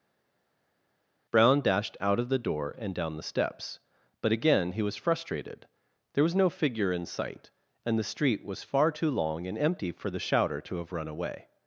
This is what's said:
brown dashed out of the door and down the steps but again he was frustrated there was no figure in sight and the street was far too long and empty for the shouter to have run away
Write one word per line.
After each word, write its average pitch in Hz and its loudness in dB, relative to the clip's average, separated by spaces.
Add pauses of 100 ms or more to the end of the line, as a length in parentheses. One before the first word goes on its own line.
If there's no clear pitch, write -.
(1300)
brown 123 8
dashed 107 0
out 101 2
of 123 -4
the 131 2
door 76 -2
and 101 -4
down 80 -2
the 80 -8
steps - -4 (420)
but 107 2
again 117 2
he 104 -2
was 104 -2
frustrated - -4 (460)
there 143 4
was 170 0
no 190 4
figure 110 0
in 87 -2
sight - -8 (340)
and 113 0
the 107 -2
street 127 0
was 98 -8
far 147 2
too 156 -2
long 82 -2
and 95 -4
empty 151 0
for - -6
the 90 -4
shouter 85 0
to - -6
have 85 -6
run 80 -6
away 78 -6 (180)